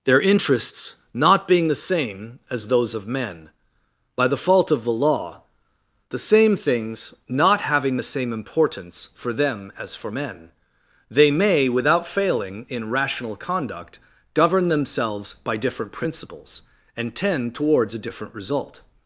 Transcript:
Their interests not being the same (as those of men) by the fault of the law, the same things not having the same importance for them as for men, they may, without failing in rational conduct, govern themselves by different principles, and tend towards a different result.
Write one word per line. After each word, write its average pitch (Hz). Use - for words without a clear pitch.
Their 135
interests 185
not 170
being 175
the 151
same 117
(as 110
those 120
of 101
men) 101
by 127
the 131
fault 185
of 123
the 117
law, 113
the 127
same 214
things 113
not 170
having 135
the 120
same 127
importance 110
for 120
them 110
as 101
for 110
men, 101
they 143
may, 151
without 143
failing 120
in 113
rational 127
conduct, 113
govern 175
themselves 123
by 113
different 107
principles, -
and 117
tend 135
towards 131
a 110
different 107
result. 113